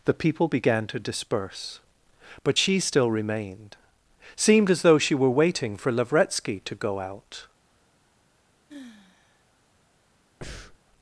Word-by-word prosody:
The - - +2
people 165 0 0
began 115 -7 0
to - - -8
disperse, - - -7 0.6
but 140 - 0
she 190 -1 +3
still 150 -9 +1
remained; 110 -1 -7 0.6
seemed 215 -2 +4
as 180 -5 +2
though 165 -3 +7
she 150 - 0
were 135 -3 +2
waiting 145 -5 0
for 115 +7 -3
Lavretsky 120 -1 -1
to - - -10
go 100 -1 -6
out. 95 +3 -14
130 Hz, 110 wpm, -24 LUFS, 110-165 Hz, 0.6 s, though